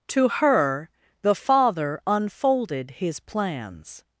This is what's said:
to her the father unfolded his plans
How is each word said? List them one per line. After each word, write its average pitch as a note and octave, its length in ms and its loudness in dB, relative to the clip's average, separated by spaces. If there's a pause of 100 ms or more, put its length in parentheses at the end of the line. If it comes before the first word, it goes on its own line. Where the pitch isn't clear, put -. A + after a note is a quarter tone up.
to C4 180 2
her D#3+ 600 0 (320)
the G3+ 140 4
father F#3+ 720 2
unfolded G#3 840 -2
his E3 280 -4
plans A#2+ 840 -8 (160)